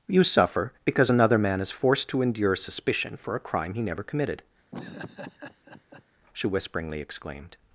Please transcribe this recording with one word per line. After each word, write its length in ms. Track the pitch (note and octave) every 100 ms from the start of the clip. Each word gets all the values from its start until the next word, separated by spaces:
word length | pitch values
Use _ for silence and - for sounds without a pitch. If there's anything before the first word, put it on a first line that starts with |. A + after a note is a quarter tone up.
| -
"You 160 | F#3
suffer 500 | F3+ - F2+ F#2 G#2 _
because 260 | - - B2+
another 300 | A#2+ A2+ A2+
man 200 | G2+ F#2+
is 120 | F#2+
forced 380 | - B2+ C3+ -
to 120 | C3+
endure 340 | B2 G#2+ G2+
suspicion 640 | F#2 - - - - B2 -
for 180 | -
a 60 | G#2
crime 320 | - F#2 E2
he 80 | G2+
never 220 | G#2+ E2+
committed," 400 | - D3 C#3+ D#2 _ _ _ - - - - - - _ - _ _ - _ - _ _ _
she 140 | - G#2+
whisperingly 520 | G2 - F2 D#2+ D2+
exclaimed. 560 | C#2+ - D#2+ C#2+ E2 - _